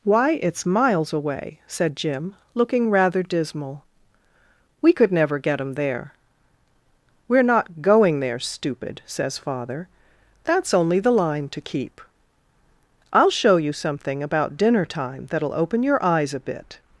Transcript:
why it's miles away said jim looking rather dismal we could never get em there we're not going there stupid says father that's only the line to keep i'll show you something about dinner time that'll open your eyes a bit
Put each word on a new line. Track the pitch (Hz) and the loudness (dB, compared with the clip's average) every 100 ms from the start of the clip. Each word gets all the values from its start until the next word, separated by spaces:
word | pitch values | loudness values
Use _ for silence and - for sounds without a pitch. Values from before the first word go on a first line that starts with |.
why | 208 214 277 320 | 4 4 2 0
it's | 175 - | -2 -2
miles | 180 196 262 180 156 | -2 2 2 2 0
away | 156 147 139 - 156 _ | -4 -4 -6 -8 -16 _
said | - 165 | -2 -2
jim | 147 156 135 170 - _ | -2 -4 -4 -8 -12 _
looking | 233 240 247 233 | -2 0 2 2
rather | 196 185 180 | 4 2 0
dismal | 180 175 156 151 139 147 _ _ _ _ _ _ _ _ _ _ | -2 -2 -2 -6 -10 -12 _ _ _ _ _ _ _ _ _ _
we | 320 | 2
could | 339 214 | 4 2
never | 175 151 147 | 4 0 0
get | 151 143 | -2 -4
em | 135 | -6
there | 135 143 123 139 _ _ _ _ _ _ _ _ _ _ _ _ | -4 -4 -6 -10 _ _ _ _ _ _ _ _ _ _ _ _
we're | 254 | 2
not | 247 233 - 160 | 4 2 0 -2
going | 147 214 196 147 | 4 6 6 2
there | 131 120 | -2 -4
stupid | - - 147 123 - - | -8 -6 -6 -4 -8 -12
says | - - 139 - | -12 -6 -6 -6
father | - 127 120 139 180 _ _ _ _ _ | -6 -6 -6 -10 -12 _ _ _ _ _
that's | - 359 - | -2 -2 2
only | 190 165 180 | 2 2 2
the | 233 | 2
line | 233 165 147 143 | 2 0 -2 -6
to | - | -10
keep | - 147 120 - - _ _ _ _ _ _ _ _ _ _ | -6 -6 -6 -10 -20 _ _ _ _ _ _ _ _ _ _
i'll | 208 359 | 2 4
show | - 226 175 | 4 4 4
you | 147 | 2
something | 147 160 143 - 139 | -4 -6 -4 -6 -6
about | 147 160 147 147 | -2 -2 -2 0
dinner | 214 233 165 | 2 2 0
time | 165 127 131 131 | -4 -8 -8 -6
that'll | 160 151 | -4 -4
open | - 165 233 | -2 -2 -2
your | 269 285 | 0 0
eyes | 180 165 143 | 2 0 -2
a | 139 | -6
bit | - - - - _ _ | -8 -10 -12 -20 _ _